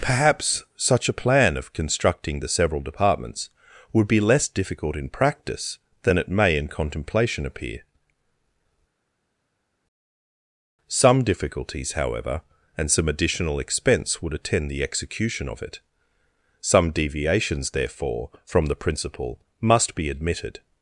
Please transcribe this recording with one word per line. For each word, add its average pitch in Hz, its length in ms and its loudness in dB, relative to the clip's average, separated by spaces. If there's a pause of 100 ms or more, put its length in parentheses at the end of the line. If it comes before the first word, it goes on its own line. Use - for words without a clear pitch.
Perhaps 139 600 2 (120)
such - 320 2
a 107 60 0
plan 120 440 4
of - 160 -10
constructing 78 680 -2
the 65 100 -8
several 78 320 0
departments 69 680 -2 (440)
would 110 140 6
be 110 120 6
less 113 280 4
difficult 78 480 -4
in 69 140 -8
practice - 680 -2 (240)
than 90 160 4
it 85 100 0
may 92 300 2
in 73 100 -2
contemplation 78 800 -4
appear. 58 400 -10 (3000)
Some 131 360 4
difficulties, 73 680 -4
however, 62 480 -4 (340)
and 78 160 -2
some 82 160 2
additional 76 520 -2
expense - 600 0
would 78 120 -6
attend 76 360 -2
the 69 140 -2
execution - 640 -6
of 58 160 -8
it. - 180 -12 (800)
Some 87 300 4
deviations, 76 800 0
therefore, 62 600 -4 (140)
from 80 220 -4
the 71 100 -2
principle 76 640 -8 (220)
must 113 340 2
be 76 160 -4
admitted. 76 500 -6 (220)